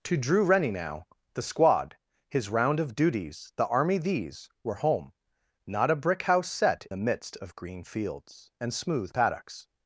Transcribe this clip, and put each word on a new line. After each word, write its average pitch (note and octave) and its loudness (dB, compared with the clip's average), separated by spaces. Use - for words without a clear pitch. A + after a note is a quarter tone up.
To F3 0
Drew D3 2
Rennie F3 4
now, E2 -6
the B2+ -2
squad, A2+ 2
his G2+ -2
round B2 2
of C#3 -4
duties, A2 -2
the A#2 0
army D3+ 2
these D3 -4
were G#2+ -4
home, G2+ -2
not G#2+ 0
a D#3+ 4
brick E3 0
house F3+ 2
set - 0
the F#2+ -8
midst G#2+ -2
of F2 -12
green F2+ -10
fields - -8
and A#2+ -4
smooth B2+ -4
paddocks. - -2